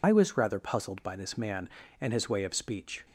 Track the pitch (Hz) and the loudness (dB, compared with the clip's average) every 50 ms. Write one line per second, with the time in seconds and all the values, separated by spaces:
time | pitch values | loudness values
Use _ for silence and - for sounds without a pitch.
0 | - 190 220 214 190 - - - 113 104 95 95 - - - 113 - - 95 92 | 6 6 6 6 6 6 4 2 2 2 0 -4 -2 -2 -2 -2 -2 -4 -10 -8
1 | _ 95 95 95 95 - - - 113 107 98 95 90 - - - - - - _ | _ -8 -8 -6 -10 -8 -6 -4 -4 -4 -4 -6 -8 -10 -16 -20 -20 -20 -12 _
2 | 143 123 120 117 - - 113 101 98 90 - - - - 110 95 - - - - | -4 0 0 0 0 0 0 0 0 -2 -4 -6 -6 -4 -8 -8 -6 -10 -12 -12
3 | - _ | -12 _